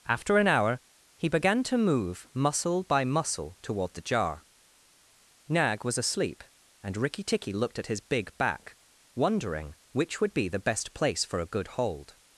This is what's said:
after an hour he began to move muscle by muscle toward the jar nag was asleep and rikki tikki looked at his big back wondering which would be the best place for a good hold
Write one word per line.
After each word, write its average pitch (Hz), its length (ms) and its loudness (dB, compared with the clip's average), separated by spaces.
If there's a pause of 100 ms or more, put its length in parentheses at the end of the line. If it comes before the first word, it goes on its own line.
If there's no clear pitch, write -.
after 120 320 2
an 208 100 6
hour 123 340 4 (340)
he 165 140 -2
began 185 320 2
to 247 160 0
move 131 560 2
muscle 160 500 0
by 139 220 2
muscle 127 560 -2
toward 98 320 -2
the 85 80 -12
jar 87 420 0 (1040)
nag 143 340 0
was 120 160 -2
asleep - 460 -2 (360)
and 101 160 -4
rikki 147 280 -4
tikki 151 280 -2
looked 107 240 -2
at - 100 -6
his 107 120 -2
big - 380 -4
back - 400 -4 (400)
wondering 113 580 0 (160)
which - 300 -2
would 208 120 0
be 110 140 0
the 95 160 -4
best - 300 -2
place 131 320 -2
for 90 160 -4
a 85 100 -6
good 98 280 -4
hold 82 360 -4 (220)